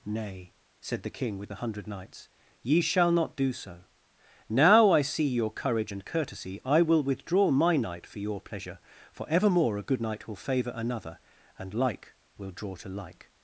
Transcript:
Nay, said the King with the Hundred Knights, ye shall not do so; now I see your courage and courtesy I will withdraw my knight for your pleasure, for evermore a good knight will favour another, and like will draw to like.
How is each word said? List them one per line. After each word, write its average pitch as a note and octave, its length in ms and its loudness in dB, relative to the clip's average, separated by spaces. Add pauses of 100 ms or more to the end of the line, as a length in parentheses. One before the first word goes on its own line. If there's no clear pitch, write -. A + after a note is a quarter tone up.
Nay, G2+ 480 -8 (260)
said A2 240 -6
the A2 60 -4
King G#2 280 -4
with G2+ 120 -8
the G2+ 60 -8
Hundred G#2 320 -6
Knights, G2 420 -12 (340)
ye D3+ 180 2
shall F3 300 2
not E3+ 240 0
do C3+ 180 0
so; F2+ 280 -12 (680)
now F#3+ 420 6
I D#3 100 6
see C#3+ 260 -2
your A#2 240 0
courage A2+ 420 -2
and G2 140 -8
courtesy F#2+ 600 -6
I D3+ 180 4
will D#3+ 200 4
withdraw E3 480 2
my D#3+ 260 4
knight F2+ 300 -2
for - 120 -12
your G2+ 220 -2
pleasure, F#2 380 -10 (320)
for - 180 -10
evermore E3+ 480 4
a G2+ 60 -2
good A#2 200 0
knight A2 260 -4
will A2 80 -8
favour B2 400 -2
another, A2+ 440 -6 (380)
and F#2+ 160 -8
like A#2+ 420 -2 (220)
will G2 140 -8
draw F#2+ 260 -8
to G2 120 -12
like. F#2 420 -10 (140)